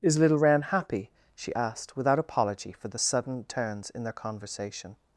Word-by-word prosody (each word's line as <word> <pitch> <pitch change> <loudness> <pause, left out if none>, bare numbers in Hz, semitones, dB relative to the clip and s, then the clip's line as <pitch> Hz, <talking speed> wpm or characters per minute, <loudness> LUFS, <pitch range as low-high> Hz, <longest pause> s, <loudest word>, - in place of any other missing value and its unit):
"Is 165 -6 +5
little 155 -1 +7
Wren 150 -1 +7
happy?" 145 - -2 0.2
she - - -7
asked, 115 +2 -4
without 135 +2 +4
apology 100 -10 -1
for - - -11
the - - -10
sudden 125 -2 +1
turns 105 -5 -5
in 120 - -9
their 115 -1 -5
conversation. 100 -2 -9
120 Hz, 175 wpm, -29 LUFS, 105-150 Hz, 0.2 s, little